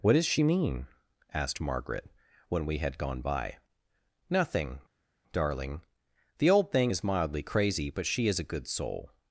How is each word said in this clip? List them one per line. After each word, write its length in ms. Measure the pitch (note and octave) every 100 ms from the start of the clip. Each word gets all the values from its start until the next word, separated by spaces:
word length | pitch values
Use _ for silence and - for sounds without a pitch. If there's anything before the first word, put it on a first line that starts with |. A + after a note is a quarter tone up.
"What 120 | G2+
does 120 | C#3+
she 160 | F3 -
mean?" 460 | D3+ F3+ C3+ B1+ B1+ _ _ _ _
asked 300 | D#2 C#2 -
Margaret, 480 | D2+ B1+ B1+ G1+ - _ _ _ _
when 160 | F2
we 140 | D2+ D2+
had 180 | D#2 C2
gone 240 | C#2 B1+
by. 360 | C#2 C#2 G#1 - _ _ _ _ _ _ _
"Nothing, 480 | F#3 E3+ F2+ C#2+ C2 - _ _ _ _
darling. 480 | F2+ D2 C2+ C2+ D2 _ _ _ _ _ _
The 140 | D#3
old 200 | G3+ G3
thing 220 | C3+ B2
is 160 | F2+
mildly 380 | G2 F#2+ D#2+ D2+
crazy, 480 | - G#2+ G#2 F#2 C#2+
but 160 | E2 E2
she 220 | - A2+
is 120 | F#2
a 100 | D#2
good 160 | D#2 -
soul." 440 | - A#1 G1+ - _ _